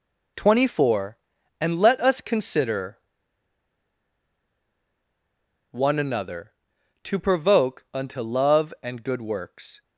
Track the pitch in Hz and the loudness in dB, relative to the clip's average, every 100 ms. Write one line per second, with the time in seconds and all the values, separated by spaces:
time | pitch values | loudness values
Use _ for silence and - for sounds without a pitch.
0 | _ _ _ - 202 220 262 - 131 107 | _ _ _ 0 2 4 2 2 2 2
1 | 98 - _ _ _ _ 165 170 214 262 | -4 -14 _ _ _ _ -4 4 4 4
2 | 254 254 - 220 - 156 120 104 95 - | 0 0 -4 -2 0 0 0 -4 -6 -14
3 | _ _ _ _ _ _ _ _ _ _ | _ _ _ _ _ _ _ _ _ _
4 | _ _ _ _ _ _ _ _ _ _ | _ _ _ _ _ _ _ _ _ _
5 | _ _ _ _ _ _ _ 120 139 151 | _ _ _ _ _ _ _ -2 -2 0
6 | 143 117 92 87 87 _ _ _ _ _ | -2 -4 -6 -12 -14 _ _ _ _ _
7 | - 190 196 180 156 196 135 - _ 135 | -8 -4 0 0 4 4 2 -4 _ -8
8 | 135 135 113 123 143 151 156 - 123 123 | -8 -8 -4 0 4 2 0 -10 -12 -8
9 | 113 127 110 101 87 - - - _ | -6 -6 -4 -6 -8 -12 -12 -12 _